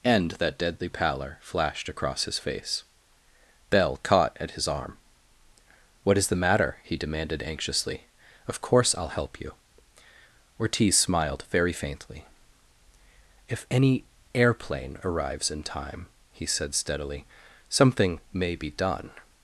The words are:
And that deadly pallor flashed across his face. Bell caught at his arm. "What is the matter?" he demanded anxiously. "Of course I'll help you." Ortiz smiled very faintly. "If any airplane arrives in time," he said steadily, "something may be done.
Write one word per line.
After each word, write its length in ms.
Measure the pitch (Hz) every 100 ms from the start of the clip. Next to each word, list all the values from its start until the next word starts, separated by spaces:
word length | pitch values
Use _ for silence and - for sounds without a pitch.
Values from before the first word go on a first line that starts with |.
And 280 | 123 110 85
that 260 | - 82 -
deadly 320 | 87 82 87
pallor 480 | - 82 67 69 78
flashed 460 | - 85 78 - -
across 360 | - 67 69
his 160 | - -
face. 440 | - 64 - - _ _ _ _ _ _ _ _ _
Bell 300 | 98 82 65
caught 320 | - 98 73 -
at 120 | 80
his 160 | - -
arm. 300 | 73 65 - _ _ _ _ _ _ _ _ _ _
"What 140 | 98 101
is 100 | 98
the 80 |
matter?" 420 | 92 90 107 71 -
he 140 | - 80
demanded 460 | 76 78 80 78
anxiously. 640 | 80 78 - - - - _ _ - - -
"Of 140 | -
course 340 | - 123 120
I'll 140 | - 80
help 300 | - 73 -
you." 140 | 73 - _ _ _ - - - - _ _ -
Ortiz 380 | 110 - 104 -
smiled 480 | - 87 73 71 -
very 220 | 90 87
faintly. 520 | 82 71 71 - 73 - _ _ _ _ _ _ _ - - _ _ -
"If 200 | 120 -
any 360 | 127 135 127 - _ _
airplane 640 | 123 120 117 - 69 65 -
arrives 480 | 92 82 69 73 -
in 120 | 76
time," 440 | - - 67 78 87 _ _
he 140 | -
said 280 | 78 - 73
steadily, 520 | - - 73 71 71 - - - - _
"something 540 | - 131 120 98 80 -
may 240 | 92 90
be 140 | 85 76
done. 420 | - 92 - - - - _